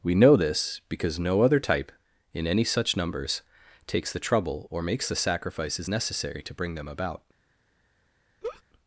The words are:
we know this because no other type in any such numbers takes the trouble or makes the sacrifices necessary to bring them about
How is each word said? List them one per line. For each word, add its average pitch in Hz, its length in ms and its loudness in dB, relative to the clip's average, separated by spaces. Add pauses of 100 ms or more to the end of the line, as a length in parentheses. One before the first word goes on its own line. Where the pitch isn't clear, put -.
we 87 120 2
know 127 200 10
this 78 540 -2
because 82 300 -4
no 92 220 2
other 135 180 4
type 76 340 -2 (420)
in 82 140 -2
any 104 160 2
such - 320 0
numbers 85 460 -4 (440)
takes - 260 -2
the - 80 -6
trouble 82 500 -2
or 85 120 -4
makes 95 260 -2
the - 80 -2
sacrifices 85 760 -4
necessary 73 560 -4
to - 100 -12
bring 87 220 -6
them 73 120 -8
about 85 360 -6 (1600)